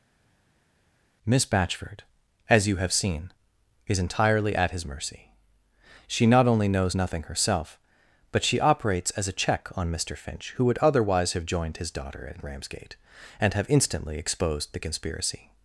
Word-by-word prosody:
Miss 125 +3 +4
Batchford, 95 -4 -2 0.5
as 110 -3 +6
you 100 -2 +1
have 90 -1 -2
seen, 90 -3 0 0.6
is 100 - 0
entirely 105 +3 +2
at 90 -1 +2
his 90 -3 -7
mercy. 70 -1 -9 0.8
She 120 - +1
not 125 +2 +7
only 110 -4 +3
knows 95 -1 +1
nothing 90 -3 -3
herself, 75 - -1 0.5
but - - +1
she 125 - +3
operates 110 -13 +2
as 105 -2 -3
a 95 - -4
check 90 - -1
on 90 -3 -3
Mister 80 - -4
Finch - - -12
who 125 - +2
would 120 -1 +2
otherwise 100 -12 +3
have 90 -3 -5
joined 85 -3 -4
his 85 -3 -6
daughter - - -11
at - - -16
Ramsgate, 70 -1 -12 0.4
and 105 -2 +2
have 100 +5 -2
instantly 100 - +2
exposed 75 -1 -3
the - - -7
conspiracy. 80 0 -5
95 Hz, 155 wpm, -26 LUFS, 85-110 Hz, 0.8 s, not